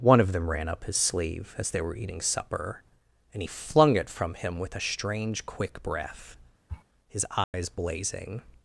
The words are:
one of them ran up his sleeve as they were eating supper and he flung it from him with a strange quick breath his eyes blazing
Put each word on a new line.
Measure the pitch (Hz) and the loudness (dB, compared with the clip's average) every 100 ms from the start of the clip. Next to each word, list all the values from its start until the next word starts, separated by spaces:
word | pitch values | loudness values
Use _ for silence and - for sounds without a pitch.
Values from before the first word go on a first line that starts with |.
one | 123 127 | 10 8
of | 95 | 8
them | 92 82 | 2 -2
ran | 78 80 | -2 -4
up | 85 | -6
his | - - | -4 0
sleeve | - 92 82 85 95 - | 0 0 -2 -4 -10 -6
as | - | -4
they | 92 | -2
were | 82 | -4
eating | - 98 85 | -6 -8 -4
supper | - - - 87 87 - _ _ _ _ _ | -2 -2 -4 -6 -6 -10 _ _ _ _ _
and | 107 | -8
he | 85 | -8
flung | - - 151 156 104 | -8 4 8 8 6
it | 76 | 0
from | - 85 | -4 -4
him | 82 90 87 | -2 -4 -4
with | 92 101 | -6 -4
a | |
strange | - - 101 107 110 107 - | -6 -4 -4 -2 -4 -4 -8
quick | - 123 - | -6 -6 -4
breath | - 78 - - - - - _ _ - _ _ _ | -4 -4 -6 -12 -18 -20 -20 _ _ -14 _ _ _
his | 107 - - | -6 -4 -2
eyes | 98 92 87 | -2 -2 -6
blazing | - 85 82 90 92 87 107 - - | -4 -4 -4 -6 -6 -8 -12 -12 -20